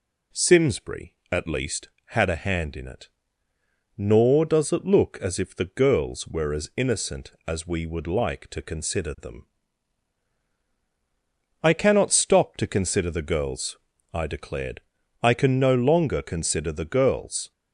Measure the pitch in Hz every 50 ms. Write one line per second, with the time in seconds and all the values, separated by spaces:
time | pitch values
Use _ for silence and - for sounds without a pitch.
0 | _ _ _ _ _ _ _ - - - 175 170 165 139 95 - _ - - 50
1 | - - _ _ _ _ 90 87 - 82 76 67 67 78 - - - _ _ _
2 | _ _ - 117 104 90 82 78 - 98 95 87 82 73 64 67 64 65 - _
3 | - _ _ _ _ _ _ _ _ _ _ _ _ _ _ _ _ _ _ -
4 | 101 101 107 110 117 123 139 151 160 156 160 156 143 - 180 - - 180 202 160
5 | 101 - - - - 92 87 - 92 - - - 95 90 _ - 131 139 123 82
6 | 69 62 64 - - - 67 80 78 73 73 76 73 - _ - 127 131 110 92
7 | - - - 67 65 - _ _ _ - 82 80 - 85 87 82 82 80 82 85
8 | 76 82 87 117 117 85 69 - - - - - - - 82 78 - - - 104
9 | 82 76 69 - - 69 60 - _ _ _ _ _ _ _ _ _ _ _ _
10 | _ _ _ _ _ _ _ _ _ _ _ _ _ _ _ _ _ _ _ _
11 | _ _ _ _ _ _ _ _ _ _ _ _ - 160 170 - - 208 208 202
12 | 190 - - - - _ 190 185 151 - _ - 110 - - 104 95 - - 104
13 | 85 87 80 82 76 76 85 76 71 67 65 - - - - _ _ _ _ _
14 | _ _ - 85 80 76 - - - - 82 69 67 64 58 - _ _ _ _
15 | _ _ _ _ - 120 120 - - 131 131 131 135 131 131 123 120 131 160 175
16 | 170 117 90 73 - - 82 82 80 - - 90 78 85 78 80 82 76 - 127
17 | 135 123 80 57 50 - - - - - _ _ _ _